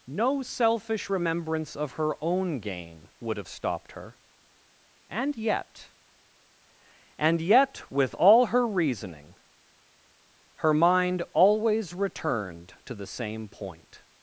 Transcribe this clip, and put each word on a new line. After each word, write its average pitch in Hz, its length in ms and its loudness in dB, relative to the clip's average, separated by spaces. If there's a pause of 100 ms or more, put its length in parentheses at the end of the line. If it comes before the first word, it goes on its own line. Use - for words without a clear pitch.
No 240 340 0
selfish 226 720 -2
remembrance 165 680 -2
of 147 180 -4
her 156 200 0 (100)
own 175 380 0
gain 87 480 -8 (100)
would 113 180 -2
have 101 120 -8
stopped - 440 -4
her. 92 240 -12 (920)
And 277 280 -4
yet 214 540 -4 (1300)
and 160 240 2
yet 220 500 2
with 135 240 0
all 220 300 8
her 240 200 2
reasoning, 107 680 -2 (1200)
her 156 180 2
mind 180 480 2 (120)
always 208 600 2
returned 107 800 -4 (120)
to 120 80 -8
the 101 120 -8
same 110 400 -6
point. 90 580 -14 (180)